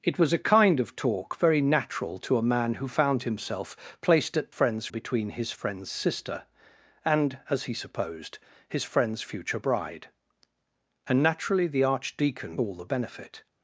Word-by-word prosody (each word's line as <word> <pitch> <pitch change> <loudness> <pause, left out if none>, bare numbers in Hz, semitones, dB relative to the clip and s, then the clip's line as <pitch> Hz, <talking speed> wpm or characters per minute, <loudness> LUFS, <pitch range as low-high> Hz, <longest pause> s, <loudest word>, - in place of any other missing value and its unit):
It - - 0
was 170 -2 +4
a 170 - +3
kind 210 -8 +6
of 125 - -2
talk 95 -7 -2
very 160 -3 +5
natural 140 -8 0
to 130 - +1
a - - 0
man 120 0 +1
who 135 - -5
found 140 -1 +2
himself 110 -4 -6
placed - - +4
at - - -1
friend's 110 -2 0
between 115 -2 -3
his 115 -1 -4
friend's 95 -2 -6
sister, - - -3 0.6
and, 150 -4 +2
as 140 -3 -1
he 120 - -5
supposed, 80 -6 -7 0.3
his - - -2
friend's 110 -2 0
future - - -5
bride. - - -3 1.0
And 130 +2 +4
naturally 175 +3 +2
the 135 -4 +1
Archdeacon 135 +1 -1
all 110 -6 -1
the 90 0 -12
benefit. 125 0 -6
130 Hz, 160 wpm, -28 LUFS, 115-150 Hz, 1.0 s, kind